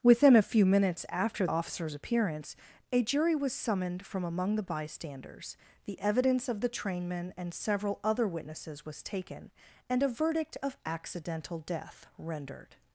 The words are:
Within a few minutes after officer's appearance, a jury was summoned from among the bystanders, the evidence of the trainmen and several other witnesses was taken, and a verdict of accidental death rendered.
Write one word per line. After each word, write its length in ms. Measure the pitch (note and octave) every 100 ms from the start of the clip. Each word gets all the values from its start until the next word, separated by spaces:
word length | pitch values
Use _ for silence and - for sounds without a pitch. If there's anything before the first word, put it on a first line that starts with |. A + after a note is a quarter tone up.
Within 320 | A#3+ A#3 C#4+
a 60 | A#3+
few 240 | - A3
minutes 400 | F#3+ G3 G3 F3 -
after 360 | F3 G#3 - F3
officer's 480 | E3 E3 - D#3+
appearance, 640 | D3 - A#3 G3 D3+ - - - - _
a 120 | B3
jury 320 | A3 C#4+ E4 D#4
was 160 | C#4
summoned 520 | - - F#3+ F3+ F3+
from 200 | F#3+ F#3+
among 320 | F3 E3+ F#3 G#3+
the 60 |
bystanders, 920 | F#3+ D#3 D3+ - D3+ C3+ - - - - - - -
the 140 | F#3+
evidence 480 | G3+ G#3+ B3+ B3+ -
of 120 | G#3+
the 80 | A#3+
trainmen 640 | - G3+ F3+ F3 F3 F3+ -
and 180 | F3
several 460 | - - G3+ G3+ G3+
other 240 | G#3+ A3 G#3+
witnesses 580 | E3 D3+ D#3 - D3
was 180 | D#3 D3
taken, 500 | - F#3+ F3+ D3 D#3 _ - - _
and 140 | B3+
a 60 | C#4
verdict 500 | A#3 D#4+ D4+ - -
of 160 | C#4 -
accidental 760 | - - - E3+ E3 E3 - E3
death 480 | D#3 E3 - - - -
rendered. 580 | D#3+ D#3 C#3 C3+ - - _